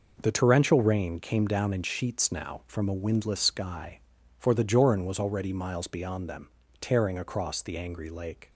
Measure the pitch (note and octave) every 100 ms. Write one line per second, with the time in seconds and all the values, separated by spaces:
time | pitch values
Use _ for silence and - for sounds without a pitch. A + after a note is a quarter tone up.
0 | _ - A2 - B2 C3 D3 D3 G#2+ G#2+
1 | F2+ E2 - A2+ G#2 G2+ G2+ F#2 F2 -
2 | B2 A2+ - E2+ C#2+ - - - G2 F#2+
3 | G#2 A2 G#2+ G2 - - F#2 E2+ D#2+ -
4 | _ _ _ _ B2+ A#2 G#2+ A#2 C3+ G2+
5 | F2+ G2 G2+ G2+ G2 F#2 F#2 F2+ E2+ E2+
6 | F#2 F#2 F2 D2 D2 _ _ _ - B2
7 | G#2 F2+ F2+ G#2+ D2+ - - E2+ F2 E2
8 | D#2+ E2 E2+ D2+ -